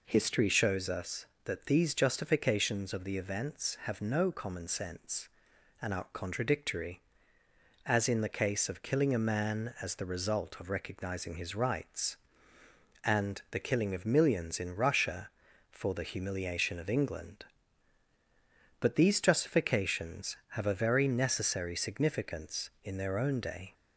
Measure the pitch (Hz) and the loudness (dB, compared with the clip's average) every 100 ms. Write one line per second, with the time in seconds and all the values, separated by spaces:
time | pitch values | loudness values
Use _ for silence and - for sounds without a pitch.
0 | - - - - 101 - 110 95 92 90 | 4 2 4 2 4 4 4 2 -2 -4
1 | - - - _ - 101 - 143 165 - | -4 -10 -12 _ -6 -6 2 4 4 2
2 | 131 - 147 147 - 104 - 101 95 98 | 2 2 0 2 4 2 0 -2 -4 -6
3 | 92 95 92 98 139 - - - - 104 | -4 -4 -2 -4 -4 -4 -6 -6 -6 -4
4 | 107 143 185 - 101 90 85 - 95 85 | 0 2 0 -2 -6 -6 -6 -6 -6 -10
5 | - - - _ _ _ _ _ 113 95 | -8 -10 -10 _ _ _ _ _ -4 -2
6 | - - 92 90 113 147 - 87 85 90 | -4 -8 -6 -2 0 0 0 -4 -6 -10
7 | _ _ _ _ _ _ _ _ - 120 | _ _ _ _ _ _ _ _ 2 2
8 | 120 113 107 - 104 101 - 90 - 135 | 4 2 0 2 0 2 -2 -6 -2 2
9 | 139 120 110 107 107 107 117 - 95 - | 4 4 2 2 2 -2 -4 -6 -8 -6
10 | 92 90 95 107 82 - 90 95 - 98 | -4 -2 0 0 -2 -10 -4 -4 -4 -8
11 | 92 90 - 85 85 101 127 92 - - | -6 -6 -6 -8 -6 -2 0 0 -6 -6
12 | - - _ _ - - - - _ _ | -6 -6 _ _ -20 -20 -20 -20 _ _
13 | - 107 101 95 - 101 - 123 104 92 | 2 2 2 -4 -6 -8 0 0 0 -2
14 | 101 139 160 98 85 - 90 90 131 - | 2 4 6 2 -2 -6 -6 0 2 2
15 | - 87 98 _ _ _ _ - 104 87 | 0 -4 -12 _ _ _ _ -4 -4 -2
16 | 82 98 95 95 92 87 - 87 85 127 | -4 -4 -4 -2 -2 -2 -2 -4 0 0
17 | 139 82 85 90 - _ _ _ _ _ | 0 -4 -10 -16 -20 _ _ _ _ _
18 | _ _ _ _ _ _ _ _ 120 - | _ _ _ _ _ _ _ _ 2 6
19 | 180 202 - 160 - 170 - 110 95 - | 6 6 4 4 2 0 2 0 2 -4
20 | 82 85 - - _ - 101 95 113 127 | -6 -8 -10 -12 _ -2 0 2 2 4
21 | 139 120 131 - 107 95 87 90 - 101 | 4 2 2 0 -2 -2 -4 -4 -6 0
22 | 151 - - 80 78 - - _ - 95 | 0 0 -6 -8 -6 -8 -10 _ -8 -4
23 | 95 98 139 131 95 82 92 _ _ | -2 0 0 0 -4 -8 -12 _ _